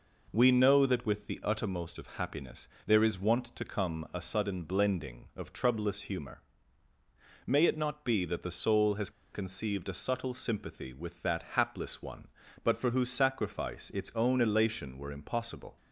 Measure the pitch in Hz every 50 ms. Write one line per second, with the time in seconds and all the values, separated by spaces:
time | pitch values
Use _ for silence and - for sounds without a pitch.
0 | _ _ _ _ _ - - 107 123 127 127 123 127 135 143 143 139 123 127 117
1 | - 107 104 101 - - 95 - - 101 110 - 117 98 92 87 85 82 - -
2 | - - - - 92 - - 78 69 62 58 - - - - - - - 107 107
3 | 110 113 101 92 98 104 113 127 123 - - - 117 - - - 95 87 80 80
4 | 80 - - 87 - - - 107 101 101 95 90 85 - 92 98 104 104 98 85
5 | 71 67 60 60 58 - _ - 87 - - - - 123 120 107 104 104 95 -
6 | - - 98 90 73 - - - _ _ _ _ _ _ _ _ _ _ _ _
7 | _ _ _ _ - - - - _ - 127 147 165 170 - 151 156 151 139 -
8 | _ 123 113 98 90 80 87 82 - 90 - - - 113 107 107 107 107 101 104
9 | 104 - _ _ _ _ - - 95 92 - - 113 107 101 95 85 - 90 -
10 | - - 131 - - 131 123 - - - 113 101 - 82 - - 71 65 64 67
11 | 82 85 - - - 95 85 80 - - - 120 120 - - 95 80 69 - -
12 | - 69 58 - - - _ - - - - - _ 117 107 - - 123 120 131
13 | 127 120 - - 135 131 131 - 107 95 - - 71 64 58 - - - - 98
14 | 95 - - 113 117 127 127 127 120 110 104 110 110 113 110 - - 67 64 67
15 | 71 71 71 71 71 - - 117 113 - - 67 - 50 - _ _ _